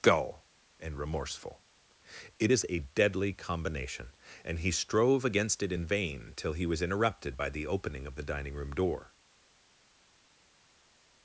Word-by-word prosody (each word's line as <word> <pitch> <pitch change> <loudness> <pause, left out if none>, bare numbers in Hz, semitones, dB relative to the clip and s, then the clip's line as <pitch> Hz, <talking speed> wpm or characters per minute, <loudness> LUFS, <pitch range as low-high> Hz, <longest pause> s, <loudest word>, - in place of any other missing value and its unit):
Dull - - +5 0.4
and 80 -2 -8
remorseful: 75 +2 -5 0.8
it 110 +2 +5
is 130 -4 +6
a 85 -6 -2
deadly 100 -1 +4
combination, 80 -8 -5 0.3
and 80 0 -3
he 90 +2 +2
strove 125 +10 +4
against 105 -3 +3
it 95 -2 0
in 85 -2 -2
vain 90 -8 -1
till 80 - -2
he 85 +2 -2
was 85 +1 0
interrupted 95 - 0
by 75 - -1
the 75 +2 -5
opening 75 -7 -3
of 65 -2 -10
the 75 - -7
dining 70 -1 -5
room 70 -1 -7
door. 90 +6 -1
85 Hz, 145 wpm, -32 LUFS, 75-100 Hz, 0.8 s, is